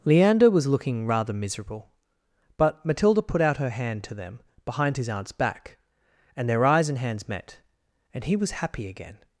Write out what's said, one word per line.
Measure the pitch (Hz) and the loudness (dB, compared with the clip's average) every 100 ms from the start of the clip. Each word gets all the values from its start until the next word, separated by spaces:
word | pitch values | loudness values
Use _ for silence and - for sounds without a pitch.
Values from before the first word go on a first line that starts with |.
Leander | 151 160 196 220 233 | 6 6 6 6 6
was | 185 | 6
looking | 139 139 139 117 | 2 0 0 -4
rather | 113 113 110 | 0 0 -2
miserable; | 104 101 - 104 107 - _ _ _ _ _ _ - | -4 -6 -8 -10 -14 -16 _ _ _ _ _ _ 2
but | 156 - | 2 2
Matilda | 160 151 208 214 | -4 2 4 2
put | 214 170 | 0 0
out | 156 143 | 2 0
her | 135 | -4
hand | 113 120 110 | -4 -6 -6
to | - | -8
them | 104 90 117 _ _ | -12 -12 -14 _ _
behind | - 117 143 139 | -8 -2 -2 -2
his | 117 | -4
aunt's | 101 98 | -6 -8
back, | - 117 - - _ _ _ _ _ _ | -4 -4 -4 -20 _ _ _ _ _ _
and | - 120 | -6 -2
their | 117 | 2
eyes | 131 160 151 | 4 4 2
and | 135 | -2
hands | 127 104 - | -4 -6 -8
met, | 95 - - _ _ _ _ _ | -10 -10 -20 _ _ _ _ _
and | 127 | -10
he | 107 | -4
was | 202 202 | -2 -2
happy | - 165 - 98 | -4 -8 -8 -12
again. | 95 - 107 _ _ | -12 -18 -18 _ _